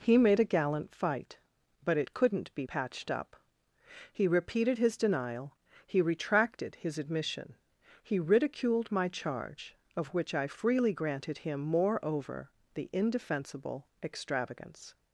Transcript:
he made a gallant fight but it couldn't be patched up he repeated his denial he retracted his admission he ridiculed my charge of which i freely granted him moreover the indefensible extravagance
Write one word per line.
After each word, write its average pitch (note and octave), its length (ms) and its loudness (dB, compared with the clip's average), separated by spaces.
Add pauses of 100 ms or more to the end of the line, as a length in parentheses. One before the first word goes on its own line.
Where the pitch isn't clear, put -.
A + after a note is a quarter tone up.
he A#3 140 6
made G#3+ 220 6
a A#3+ 40 4
gallant D3+ 520 0
fight - 420 -2 (480)
but E3+ 100 2
it - 200 -2
couldn't G#3 400 0
be C3+ 100 -4
patched C3 500 -6
up - 240 -6 (800)
he G3 160 2
repeated A3+ 480 2
his A#3 220 2
denial C3+ 580 -2 (300)
he F#3 160 4
retracted E3+ 720 2
his D#3 240 -6
admission D#3 560 -6 (480)
he G3 160 0
ridiculed A3+ 760 2
my F#3 160 2
charge - 680 -8 (180)
of E3 180 -4
which E3+ 220 -2
i C#3+ 120 0
freely A#3+ 440 0
granted D3+ 460 -4
him D3 240 -6
moreover D3+ 920 -2 (220)
the - 180 -8
indefensible D3 960 -4 (160)
extravagance - 920 -8 (180)